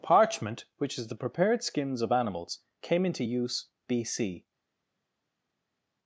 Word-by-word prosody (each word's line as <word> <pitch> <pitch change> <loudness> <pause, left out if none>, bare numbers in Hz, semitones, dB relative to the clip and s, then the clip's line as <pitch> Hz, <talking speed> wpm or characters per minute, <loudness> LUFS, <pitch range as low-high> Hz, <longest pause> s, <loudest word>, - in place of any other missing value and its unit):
Parchment, 120 - +5
which 140 -2 -3
is 120 -3 -5
the 125 - -8
prepared 180 - +2
skins 135 - -1
of 115 - 0
animals, 105 -9 0 0.2
came 175 +3 +2
into 170 -8 -1
use 120 +1 -1 0.2
B 120 -2 +1
C 100 -6 -3
125 Hz, 130 wpm, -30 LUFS, 115-165 Hz, 0.2 s, Parchment